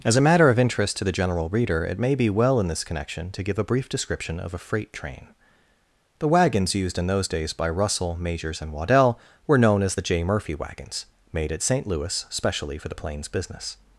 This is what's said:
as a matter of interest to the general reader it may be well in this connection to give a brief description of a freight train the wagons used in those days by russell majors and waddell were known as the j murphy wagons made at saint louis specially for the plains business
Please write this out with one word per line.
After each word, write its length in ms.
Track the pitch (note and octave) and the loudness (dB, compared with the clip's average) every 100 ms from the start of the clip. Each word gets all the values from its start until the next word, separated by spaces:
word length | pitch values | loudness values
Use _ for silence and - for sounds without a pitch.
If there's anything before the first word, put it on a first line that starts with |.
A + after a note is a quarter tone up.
as 120 | B2 | 4
a 60 | A#2+ | 4
matter 280 | D3 F3 D3+ | 6 8 6
of 80 | A#2 | 6
interest 400 | B2 - G2+ - | 2 2 -2 0
to 60 | |
the 80 | F#2+ | -2
general 380 | F2 F#2 F2 E2 | 0 0 0 0
reader 360 | G#2+ A#2 E2 | 0 0 0
it 140 | E2+ F#2 | -2 -2
may 160 | A#2+ | -2
be 120 | C#3 A2+ | 2 2
well 320 | G2+ B2 C3 | 4 4 4
in 80 | F2+ | 0
this 160 | D#2+ | -4
connection 460 | - D#2+ C#2+ - F2 | -6 -8 -6 -8 -8
to 100 | - | -6
give 160 | G2 G2 | -4 -4
a 40 | |
brief 240 | G2+ B2+ - | -2 -2 -2
description 520 | C3+ - D#2 - E2 | -6 -4 -6 -6 -8
of 160 | F#2 | -8
a 20 | F2 | -10
freight 340 | - A2 - | -6 -6 -6
train 360 | - - B2+ - _ _ _ _ _ _ _ _ _ | -12 -12 -14 -20 _ _ _ _ _ _ _ _ _
the 100 | D3+ | 2
wagons 460 | F3 F3 A2+ F#2 | 4 4 4 2
used 240 | G2 F#2 F2+ | 0 0 0
in 80 | |
those 220 | F2+ G2 F#2 | 0 0 0
days 260 | E2 D#2 | -4 -4
by 160 | - E2 | -4 -2
russell 480 | E2 G#2 - F2+ E2+ | 0 -2 0 -4 -4
majors 440 | F2 E2+ D#2+ D#2 | -4 -4 -6 -8
and 100 | D#2 | -10
waddell 460 | D2+ F2 C3+ B2+ A#2 - _ | -6 4 6 6 2 -12 _
were 140 | - C#3 | 2 6
known 240 | A2+ G2+ | 6 6
as 140 | G2 | 2
the 60 | - | -2
j 220 | F2+ F2 | 0 0
murphy 320 | E2+ G#2 - | 2 -2 -2
wagons 520 | F2 - - C#2 - - _ _ | -8 -8 -12 -12 -12 -12 _ _
made 180 | E2 D#2 | -4 -4
at 120 | D#2+ | -4
saint 220 | - C3 | -2 -2
louis 400 | G#2 D#2+ E2 - - | -2 -4 -4 -6 -8
specially 480 | - G#2+ - D2 | -4 -2 -4 -8
for 140 | D2+ - | -8 -10
the 60 | |
plains 360 | - D#2+ D2 D2+ | -10 -10 -10 -6
business 480 | F#2+ - - - - _ | -6 -8 -12 -14 -14 _